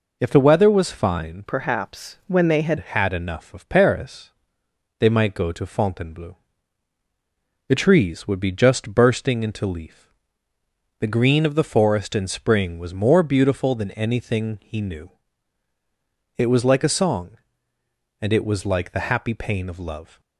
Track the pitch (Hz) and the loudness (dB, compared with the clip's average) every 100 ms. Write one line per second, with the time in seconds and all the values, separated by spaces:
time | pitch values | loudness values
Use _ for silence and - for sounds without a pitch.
0 | _ _ 123 147 135 160 208 202 180 - | _ _ 2 4 6 6 4 4 -2 -2
1 | 98 87 80 87 - 135 - 113 98 - | -2 -2 -6 -12 -8 -6 -4 -6 -6 -14
2 | - - - 180 170 151 156 156 - 110 | -20 -20 -2 0 2 2 0 -4 -2 -2
3 | 98 92 87 85 - - _ 180 196 - | -2 -2 -6 -10 -12 -20 _ 2 4 2
4 | - - - _ _ _ _ _ _ _ | -8 -16 -20 _ _ _ _ _ _ _
5 | 113 113 107 - 85 - 95 - 101 90 | 2 4 0 -2 -6 -4 -6 -2 -2 -4
6 | 85 80 85 87 _ _ _ _ _ _ | -12 -12 -16 -20 _ _ _ _ _ _
7 | _ _ _ _ _ _ _ 131 - 185 | _ _ _ _ _ _ _ 0 4 4
8 | 92 80 - 95 98 90 123 127 113 101 | 4 -4 -6 -4 -4 2 2 2 -2 4
9 | 120 120 - 120 110 - 101 85 80 _ | 4 2 -4 -2 -4 -4 -6 -6 -10 _
10 | _ _ _ _ _ _ _ _ _ _ | _ _ _ _ _ _ _ _ _ _
11 | 110 117 127 147 156 147 156 117 107 104 | -2 2 4 4 2 0 0 2 2 0
12 | 98 107 95 - - 107 92 85 85 90 | -2 -6 -4 -6 0 2 0 -8 -10 -2
13 | 110 175 151 139 135 127 135 120 98 101 | 4 4 4 2 2 2 -2 -2 -6 -4
14 | 110 120 - 113 110 107 _ 110 101 78 | -2 -2 -2 -4 -4 -8 _ -6 -6 -8
15 | 80 _ _ _ _ _ _ _ _ _ | -14 _ _ _ _ _ _ _ _ _
16 | _ _ _ - 120 123 123 131 151 - | _ _ _ -2 2 2 2 2 0 0
17 | 185 101 90 110 _ _ _ _ _ _ | -2 -2 -8 -20 _ _ _ _ _ _
18 | _ _ 107 107 107 104 101 92 90 92 | _ _ -2 0 0 -4 -2 -4 -4 -8
19 | - 123 - 113 - 98 92 87 85 78 | -4 -4 -4 -8 -6 -6 -6 -10 -10 -12
20 | 82 _ _ | -16 _ _